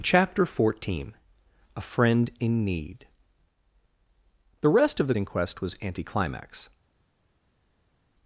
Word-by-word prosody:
CHAPTER 185 0 +4
fourteen 110 - -2 0.6
A - - -8
FRIEND 120 0 +2
IN 115 -2 0
NEED 85 -6 -6 1.6
The 150 - +5
rest 295 - +4
of - - +2
the 130 - +2
inquest 95 -3 -3
was 95 -1 -4
anticlimax. 95 -4 -6
110 Hz, 95 wpm, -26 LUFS, 95-130 Hz, 1.6 s, The